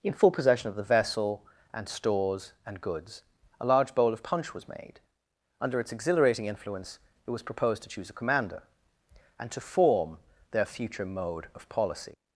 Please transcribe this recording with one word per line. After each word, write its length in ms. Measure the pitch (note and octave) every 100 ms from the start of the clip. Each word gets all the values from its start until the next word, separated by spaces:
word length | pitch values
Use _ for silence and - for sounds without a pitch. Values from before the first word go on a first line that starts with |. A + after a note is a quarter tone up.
In 100 | G3+
full 180 | C#3+ F#3+
possession 360 | F3 C3 B2 A2
of 80 |
the 80 | G2+
vessel 600 | G2+ A#2 G#2+ - G#2 G#2 _ _ _
and 140 | A2+ F#2+
stores 640 | - A2+ G2+ F#2+ G2 - _
and 160 | - G2
goods, 440 | G2+ D#2+ F#2 - _ _ _ _
a 60 | B2
large 280 | C3 C3
bowl 200 | - A#2
of 100 | A2+
punch 320 | - - -
was 140 | F2 -
made; 320 | - - - _ _ _ _ _ _
under 200 | C3 B2
its 120 | A#2
exhilarating 540 | A2+ D#3+ F3 C3+ A#2
influence, 540 | G#2 G#2 - G2 F2+ - _ _
it 60 | -
was 100 | A#2
proposed 400 | - A#2 A#2 G#2
to 60 | -
choose 200 | - F2
a 40 |
commander, 500 | - A#2 C#3+ G2+ E2 _ _ _ _ _ - _ _
and 120 | A#2
to 80 | -
form 600 | - - E3+ G#2+ D#2+ D#2+ _ _ _
their 140 | A2
future 400 | G2+ - A2+ -
mode 420 | F#2+ F#2+ F2 E2 -
of 120 | - -
policy. 480 | - G2 E2+ - - _